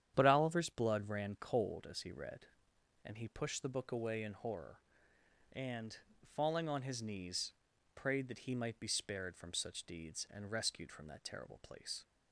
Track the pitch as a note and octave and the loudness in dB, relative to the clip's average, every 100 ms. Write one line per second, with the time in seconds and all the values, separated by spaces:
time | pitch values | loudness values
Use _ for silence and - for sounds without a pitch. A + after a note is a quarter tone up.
0 | _ - C3+ C#3+ D#3+ E3+ D#3+ - A#2 G#2+ | _ 8 10 10 8 4 0 2 4 4
1 | G#2 G#2 G2+ G2+ - B2+ F#2 E2+ - - | 2 -2 -2 -4 2 2 2 -2 -6 -8
2 | F2+ C#2+ C2 - - _ _ _ _ _ | -8 -6 -8 -8 -16 _ _ _ _ _
3 | - A2 A2+ - D3 - C#3 C3 - A#2+ | -12 -8 -8 -4 -4 -2 -2 -4 -2 -2
4 | A2+ A2 G#2+ G2 A#2+ G2 C#2+ - _ _ | 0 0 -2 -4 -4 -4 -6 -16 _ _
5 | - _ _ _ - - C3 A#2+ A2 - | -20 _ _ _ -12 -6 -4 -4 -6 -10
6 | - - - - D3+ E3 D#3+ C#3+ C3 B2 | -18 -20 -10 0 2 2 0 -2 -2 -4
7 | A2 G2 F2+ F2+ - _ _ _ _ - | -4 -4 -4 -2 -4 _ _ _ _ -4
8 | C3+ C3+ C3 A#2 - B2 A#2 A2 A2 - | 0 2 0 -6 -2 0 -2 -2 -2 -2
9 | - G2 F#2 - F2 - E2+ - - E2+ | 0 -4 -4 -8 -6 -4 -4 -8 -8 -8
10 | E2 D#2+ - G2+ G2+ A2 - - D2 - | -6 -8 -8 -8 -4 0 0 -2 -12 -10
11 | D2+ C#2 - - - - - - - - | -12 -12 -10 -10 -10 -14 -14 -14 -8 -10
12 | - _ _ | -10 _ _